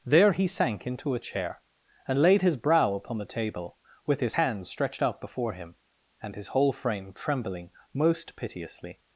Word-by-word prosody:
There 185 +8 +8
he 190 +1 +1
sank 125 - +1
into 125 +2 -3
a 120 - -1
chair - - -5 0.5
and 135 +1 +2
laid 190 +5 +7
his 180 -6 +3
brow 145 -6 +4
upon 110 +3 -6
the 105 - -5
table 110 -7 -5 0.3
with 145 -2 +1
his 120 -4 0
hands 115 - 0
stretched - - -3
out - - +1
before 120 -4 -4
him 85 -2 -13 0.5
and - - -9
his 105 - -8
whole 140 +1 +3
frame 105 -7 -4
trembling 95 -13 -4 0.2
most 165 +3 +1
piteously. 90 -8 -9
125 Hz, 175 wpm, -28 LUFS, 100-155 Hz, 0.5 s, There